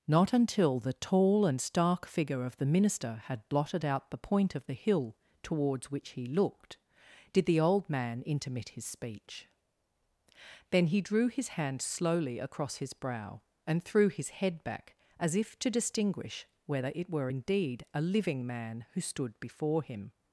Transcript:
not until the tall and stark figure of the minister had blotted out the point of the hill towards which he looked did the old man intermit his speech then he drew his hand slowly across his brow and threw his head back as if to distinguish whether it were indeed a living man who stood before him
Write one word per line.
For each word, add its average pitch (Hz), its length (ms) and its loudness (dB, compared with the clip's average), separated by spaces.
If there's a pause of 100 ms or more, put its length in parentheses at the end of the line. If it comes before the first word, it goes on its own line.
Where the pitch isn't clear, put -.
not 165 260 4
until 196 460 4
the 127 140 -2
tall 190 520 4
and 131 160 2
stark 175 440 0
figure 139 380 -2
of 123 140 -6
the 139 80 -2
minister 139 600 2
had 123 240 -6
blotted 147 360 0
out 139 260 -2
the 139 60 -8
point 202 380 2
of 139 100 -6
the - 80 -6
hill 143 440 0 (260)
towards 143 480 -2
which 139 200 -6
he 123 140 -8
looked 151 520 -2 (560)
did 180 120 4
the 165 140 4
old 185 300 4
man 123 340 -2
intermit 131 480 -4
his - 160 -12
speech - 600 -12 (1200)
then 175 160 4
he 190 140 2
drew 214 280 2
his 240 200 -4
hand 135 320 -4
slowly 165 580 -2
across - 380 -6
his 135 160 -6
brow 110 480 -8 (260)
and 165 160 0
threw 208 260 4
his - 200 -4
head 180 340 -4
back - 320 -10 (240)
as 165 160 0
if 214 240 -2
to 254 120 0
distinguish 208 760 -2 (200)
whether 135 280 -2
it 175 140 -6
were 143 220 -2
indeed 135 680 -2
a 147 80 0
living 175 440 0
man 117 480 -8
who 190 60 -2
stood 123 400 -6
before 151 420 -2
him 110 320 -10 (200)